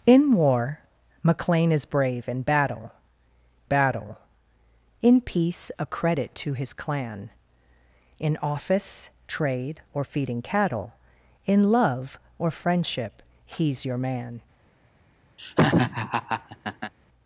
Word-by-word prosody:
In 265 +2 +9
war, 140 - +3 0.4
MacLean 165 0 +3
is 150 -4 +1
brave 130 -4 -1
in 125 +1 -3
battle 145 -1 +1 0.7
battle! 115 - +1 0.8
In 245 +2 +8
peace, 175 -5 -3
a 150 - -2
credit 165 -4 -2
to 145 -2 -4
his 135 0 -6
clan! 120 -8 -6 0.9
In 155 0 0
office, 190 +7 -2 0.2
trade, 140 0 -3
or 145 - -2
feeding 130 -4 -4
cattle, 125 - -1 0.5
In 200 +1 +5
love, 140 - +2 0.2
or 170 0 0
friendship, 165 -9 -2 0.2
he's 145 - -2
your 125 -2 -3
man. 125 -2 -5
145 Hz, 95 wpm, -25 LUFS, 125-170 Hz, 0.9 s, In